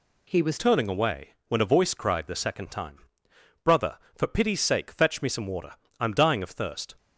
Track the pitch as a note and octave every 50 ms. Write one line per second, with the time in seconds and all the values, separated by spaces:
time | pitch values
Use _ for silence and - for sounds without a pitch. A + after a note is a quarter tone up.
0 | _ _ _ _ _ _ - F3+ D#3 D#3+ D3 - - A#3+ A#3 D#3 A2+ G2 F#2+ F#2
1 | A2+ A2+ D#2+ C#2 C#2+ - _ _ _ _ A#2 A2 A2 F#2+ C3 F3 F#3 - - -
2 | - G#2+ F2+ E2 D2+ - F2 - - G#2+ - - G2 - - G#2 F2 D2 C#2+ -
3 | - _ _ _ _ _ _ _ _ _ _ _ _ D#3+ E3+ D3 - D#2+ - _
4 | _ _ _ - - - - - - G#3+ G3+ - - - C3+ F#2+ - - - -
5 | D#3+ D#3+ - - D3 C3 - - G#2+ F#2+ F#2+ F2 D#2 D2 - _ _ _ _ _
6 | A#2+ A2+ G#2 A#2+ D#3 D#3+ C#3+ G#2 F#2 - - - A2 E2+ D2 - - - - _
7 | _ _ _